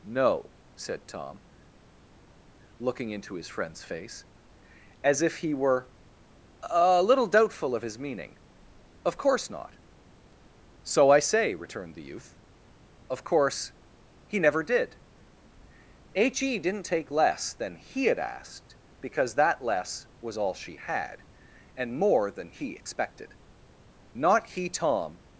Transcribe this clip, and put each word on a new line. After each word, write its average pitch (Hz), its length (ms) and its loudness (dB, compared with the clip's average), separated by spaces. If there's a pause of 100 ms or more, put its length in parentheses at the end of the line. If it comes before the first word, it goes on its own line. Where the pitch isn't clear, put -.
'No,' 113 480 0 (240)
said - 320 -10
Tom, 73 360 -12 (1400)
looking 120 320 -4
into 101 240 -10
his 82 120 -10
friend's 82 360 -6
face, - 420 -12 (800)
as 143 180 4
if 160 180 0
he 151 140 -2
were 131 400 0 (720)
a 180 400 4
little 240 240 4
doubtful 165 480 4
of 110 80 -4
his 110 160 -8
meaning. 113 400 -10 (680)
'Of 208 120 0
course 277 320 2
not.' - 280 -12 (1040)
'So 139 300 6
I 147 80 10
say,' 180 360 0
returned 85 380 -12
the 80 80 -14
youth, 71 380 -16 (680)
'of 131 140 -8
course - 500 2 (520)
he 208 140 -2
never 151 240 4
did. 220 340 0 (1160)
H 233 260 2
E 269 160 -2
didn't 180 260 -2
take 165 280 -2
less 143 420 2
than 92 220 -8
he 262 300 -6
had 143 120 2
asked, - 580 -10 (240)
because 127 360 -4
that 151 260 2
less 101 460 -4 (120)
was 113 160 -8
all 101 200 -2
she 80 220 -14
had, 107 480 -6 (520)
and 127 240 -6
more 127 320 4
than 87 200 -12
he 135 220 -8
expected; - 640 -10 (760)
not 180 380 2
he, 180 180 -6
Tom! 92 500 -2 (200)